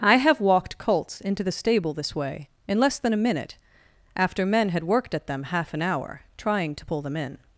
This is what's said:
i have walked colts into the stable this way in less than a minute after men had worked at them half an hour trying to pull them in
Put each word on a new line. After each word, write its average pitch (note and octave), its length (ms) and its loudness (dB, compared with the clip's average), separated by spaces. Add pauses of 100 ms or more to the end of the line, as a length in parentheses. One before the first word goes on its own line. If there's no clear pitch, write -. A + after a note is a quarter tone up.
i G#3 120 8
have C4+ 260 4
walked F#3+ 380 4
colts - 420 0
into G3 220 -2
the F3+ 80 0
stable F3+ 420 0
this D3+ 220 -6
way D3 320 -6 (200)
in G3+ 120 0
less C4 180 2
than A#3 160 -2
a G#3+ 40 0
minute G#3 400 -2 (580)
after F#3 320 0
men G#3 220 2
had E3+ 140 -2
worked A3 300 0
at D#3 140 -6
them C#3 160 -6
half E3+ 320 -4
an D#3 80 -4
hour E3 380 -4 (160)
trying F#3+ 380 -2
to - 100 -16
pull D3+ 160 -4
them C#3+ 160 -6
in C#3+ 220 -6 (200)